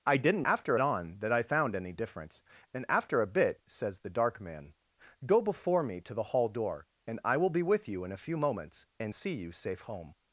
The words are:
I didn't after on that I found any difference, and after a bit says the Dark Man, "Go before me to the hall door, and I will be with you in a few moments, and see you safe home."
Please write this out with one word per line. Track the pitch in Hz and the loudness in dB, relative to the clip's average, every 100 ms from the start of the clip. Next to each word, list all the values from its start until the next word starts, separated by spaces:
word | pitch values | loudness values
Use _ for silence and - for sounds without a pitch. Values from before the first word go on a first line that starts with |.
I | - 143 | 4 4
didn't | 139 196 | 4 4
after | 143 - - 120 | 2 0 4 4
on | 139 107 82 98 | 4 2 -4 -6
that | 107 | 0
I | 120 | 2
found | 117 151 143 95 | 2 2 2 -2
any | 90 | -4
difference, | 87 113 - 78 - _ - _ | -6 -6 -6 -14 -16 _ -20 _
and | 127 - | -10 0
after | 180 - 131 | 0 4 2
a | 101 | 2
bit | 107 117 - - | 4 2 2 -14
says | - 107 95 | -6 -6 -6
the | 98 | -6
Dark | 90 117 - | 0 0 0
Man, | 92 78 71 _ _ _ - _ 127 | -12 -12 -14 _ _ _ -20 _ 2
"Go | 214 | 4
before | 208 185 - 180 | 4 -2 2 2
me | 135 90 | 2 -4
to | - | -6
the | 113 | -6
hall | 107 131 117 | 0 2 2
door, | 113 104 76 - _ - | 0 -2 -4 -12 _ -10
and | 113 | -4
I | 110 135 | 0 2
will | 185 | 2
be | 170 | 0
with | 175 208 160 | 2 0 0
you | 92 90 | -6 -6
in | |
a | 95 | -8
few | - 160 | -6 0
moments, | 147 104 76 - - _ | 0 0 -8 -14 -20 _
and | 110 | -6
see | - 202 | -4 -6
you | 139 85 | -6 -8
safe | 85 101 92 | -8 -6 -6
home." | - 98 78 - _ | -8 -12 -12 -20 _